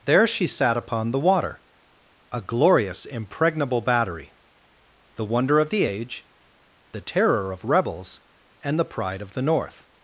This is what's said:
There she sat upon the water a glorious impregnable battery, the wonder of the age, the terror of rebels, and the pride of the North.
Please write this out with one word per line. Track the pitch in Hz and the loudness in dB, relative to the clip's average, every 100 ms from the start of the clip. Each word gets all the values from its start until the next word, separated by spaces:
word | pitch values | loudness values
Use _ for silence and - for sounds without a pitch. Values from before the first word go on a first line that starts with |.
There | - 165 | 4 4
she | 226 - 175 | 4 0 -2
sat | - 123 117 | 2 2 0
upon | - 113 113 | -2 -4 -2
the | 135 | 0
water | 165 190 90 - _ _ _ _ _ _ _ | 2 2 0 -8 _ _ _ _ _ _ _
a | 120 | -10
glorious | 95 117 165 165 98 90 | -4 2 4 4 2 -6
impregnable | - 123 104 - 165 156 139 123 | -8 -8 -10 0 0 0 -2 0
battery, | 110 120 107 82 71 _ _ _ _ _ _ _ _ | 2 2 0 -6 -12 _ _ _ _ _ _ _ _
the | - | -8
wonder | 107 120 131 151 | -2 0 2 2
of | 151 | 2
the | 214 | 0
age, | 135 98 120 - _ _ _ _ _ _ _ | 0 -2 -8 -12 _ _ _ _ _ _ _
the | 104 | -10
terror | - 180 214 113 95 | -4 0 2 2 0
of | 92 | -6
rebels, | 110 165 131 85 95 - _ _ _ _ | 2 2 2 -6 -10 -16 _ _ _ _
and | 143 156 | -2 -2
the | |
pride | 160 - 95 95 | -2 -2 -4 -4
of | 98 | -6
the | - | -2
North. | 139 156 76 - _ _ | 0 0 -2 -12 _ _